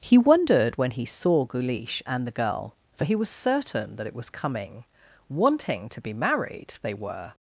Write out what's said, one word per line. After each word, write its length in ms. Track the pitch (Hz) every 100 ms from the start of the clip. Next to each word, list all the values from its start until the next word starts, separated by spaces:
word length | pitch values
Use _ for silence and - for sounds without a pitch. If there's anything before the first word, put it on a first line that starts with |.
He 160 | - 247
wondered 600 | 247 330 339 151 117 -
when 140 | 127
he 140 | 120
saw 400 | 117 - 180 165
Guleesh 560 | 127 127 127 113 117 -
and 220 | - 127 123
the 40 |
girl, 420 | 120 110 - 107 _ _ -
for 80 |
he 140 | 147 214
was 140 | 220
certain 680 | - 254 277 262 117 104 107
that 120 | 110
it 80 | 117
was 140 | -
coming 540 | - 147 120 95 107 - _ _ _ _
wanting 600 | 139 247 302 - 107 107
to 100 | -
be 140 | 113
married 600 | 107 185 285 113 101 - -
they 120 | 110
were. 400 | 104 98 92 87 - _